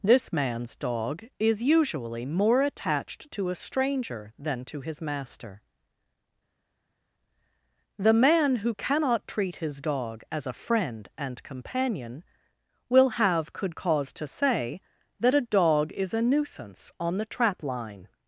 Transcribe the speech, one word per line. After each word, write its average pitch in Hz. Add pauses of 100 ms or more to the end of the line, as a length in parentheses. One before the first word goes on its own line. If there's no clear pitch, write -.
This 233
man's 123
dog 123 (120)
is 220
usually 147
more 208
attached -
to 190
a 180
stranger 247
than 135
to 147
his 147
master. 135 (2250)
The 214
man 269
who 214
cannot 269
treat 190
his 147
dog 127 (100)
as 156
a 127
friend 135 (100)
and 131
companion 143 (640)
will 262
have 180
could 180
cause 151
to 156
say 160 (380)
that 247
a 262
dog 160
is 190
a 226
nuisance 247 (100)
on 170
the 214
trap -
line. 110 (200)